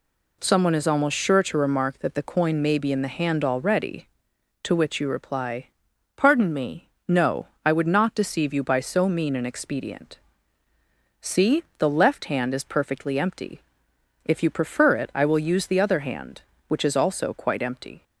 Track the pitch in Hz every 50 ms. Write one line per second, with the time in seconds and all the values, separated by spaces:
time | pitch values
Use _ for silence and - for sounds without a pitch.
0 | _ _ _ _ _ _ _ _ - - 208 185 180 175 165 151 143 160 151 147
1 | 147 147 - - - - 196 196 185 - - 151 143 139 139 135 131 131 - _
2 | - 147 _ 151 - - - 180 170 160 160 151 147 151 151 147 139 139 139 135
3 | 135 135 - - 170 170 160 151 143 135 127 127 143 196 220 165 - - - -
4 | - _ _ _ _ _ _ _ _ _ _ _ - - 175 165 160 147 - -
5 | 147 139 135 131 - - 139 131 127 123 120 123 - _ _ _ _ _ _ _
6 | _ _ _ - - 277 294 247 214 170 151 139 127 92 - 175 _ _ _ _
7 | _ - 175 180 165 127 80 62 - _ _ _ _ 156 160 165 165 165 180 208
8 | 220 226 _ - 202 - - 165 151 139 143 139 131 - 135 131 131 - - 180
9 | 185 196 175 170 160 147 135 127 120 123 - - - - 143 135 120 107 98 -
10 | - _ - _ _ _ _ _ _ _ _ _ _ _ _ _ _ _ _ _
11 | _ _ _ _ - - - - 190 220 277 330 - _ _ _ 160 147 143 156
12 | 185 262 285 - - - 147 135 123 127 135 135 - _ - 151 139 - 139 -
13 | - 143 135 135 165 190 - - - - - - _ _ _ _ _ _ _ _
14 | _ _ _ _ _ - 160 - - 156 _ - 160 - - - 302 285 139 110
15 | 123 - - 139 143 151 156 156 151 160 175 196 - - 190 180 196 208 196 151
16 | 143 139 - 73 65 64 - - _ _ _ _ _ _ 156 - - 147 - 135
17 | 143 190 - - - - 107 - - - 98 113 123 123 127 _ - - - 165
18 | _ _ _ _